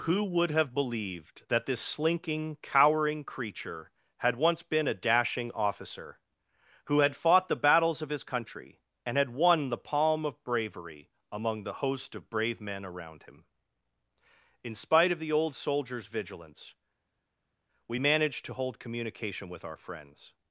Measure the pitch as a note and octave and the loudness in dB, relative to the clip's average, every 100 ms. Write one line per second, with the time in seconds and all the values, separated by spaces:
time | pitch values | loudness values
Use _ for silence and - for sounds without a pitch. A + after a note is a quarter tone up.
0 | E3 F#3+ G#3 F3 E3+ D3+ C#3+ C3+ C3 A#2 | 0 0 0 0 2 2 0 0 0 -2
1 | G2+ F2 - - _ A#2 - B2 - - | -4 -8 -12 -20 _ 0 0 -2 -2 0
2 | D#3 E3+ - D#3 D#3 D3+ - C#3 D3+ D#3 | 0 0 -2 -4 -6 -8 2 6 6 6
3 | D3+ D3+ C#3+ - A2+ - F#2+ E2 D#2+ _ | 0 -2 -8 -8 -8 -8 -10 -10 -14 _
4 | _ _ A#2+ A#2+ D#3+ E3+ - D#3 D3 G2+ | _ _ -2 4 2 2 -2 0 0 -2
5 | A2+ A#2 A#2 - A#2+ A2+ G#2 - F#2+ - | 2 2 2 -4 -6 0 0 -2 -10 -12
6 | D#2 - _ _ _ _ _ _ - D3 | -14 -16 _ _ _ _ _ _ 0 4
7 | C#3+ C3+ E3 F3+ - C#3 D3 E3 E3 D3+ | 4 2 4 4 4 2 6 6 4 0
8 | C#3+ D3 - B2 A2+ E2 C2 - _ _ | -4 -6 -2 -4 -4 -12 -16 -20 _ _
9 | B2 C3 C#3 A#2+ F3 E3 C#3 A#2+ - D3 | -2 0 0 2 4 4 2 -4 -2 2
10 | D#3 D#3 D#3 B2+ - A#2+ A2 F#2 E2+ D#2 | 2 2 -2 -6 -2 -2 -2 -8 -12 -14
11 | D2 _ _ G#2 A2+ A2 G2+ - C#3 C3+ | -18 _ _ -4 -2 -2 -6 -2 -2 -2
12 | - G#2+ - A2 A#2 A#2 G#2 G2 G2 F2+ | -8 -14 -6 -2 -2 -2 -6 -8 -8 -10
13 | D#2+ D#2 - - _ _ _ _ _ _ | -12 -14 -20 -20 _ _ _ _ _ _
14 | _ _ _ _ _ _ A#2+ A2 - D#3+ | _ _ _ _ _ _ -10 -10 4 4
15 | F3+ E3 D#3 D3+ D#3+ C3+ - C#3+ B2 B2 | 4 0 0 0 0 -2 -2 -2 -2 -8
16 | G2 A2 F#2+ F#2 D#2+ D2 - _ _ _ | -6 -6 -6 -12 -14 -18 -20 _ _ _
17 | _ _ _ _ _ _ _ _ - B2 | _ _ _ _ _ _ _ _ -8 0
18 | C#3+ D#3 D3+ - - A#2+ C3 A#2+ A#2+ A#2 | 2 4 2 -2 -10 -6 -6 -6 -8 -6
19 | A2+ - G#2+ - F2+ F2 E2+ D#2 - E2 | -6 -6 -8 -6 -10 -10 -10 -12 -10 -12
20 | C#2+ D2 - _ _ | -12 -20 -20 _ _